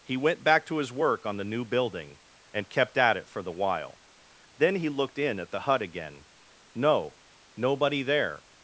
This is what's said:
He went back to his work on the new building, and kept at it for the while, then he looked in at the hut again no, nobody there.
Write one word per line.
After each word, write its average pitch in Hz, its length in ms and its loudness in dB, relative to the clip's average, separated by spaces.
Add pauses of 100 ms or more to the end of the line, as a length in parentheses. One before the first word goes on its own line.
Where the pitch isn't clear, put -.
He 127 140 -4
went 151 260 0
back 156 240 6
to 160 100 -4
his 139 140 -4
work 127 360 0
on 101 120 -4
the 101 60 -4
new 113 220 -4
building, 101 540 -2 (340)
and 104 160 -4
kept 135 280 0
at 113 200 4
it 87 100 -10
for 104 140 -8
the 90 100 -8
while, 85 480 -2 (580)
then 175 180 4
he 160 140 -2
looked 139 280 -2
in 131 220 -2
at 87 120 -8
the 98 100 -4
hut 135 200 2
again 80 440 -10 (480)
no, 117 440 0 (380)
nobody 139 480 0
there. 120 400 0 (200)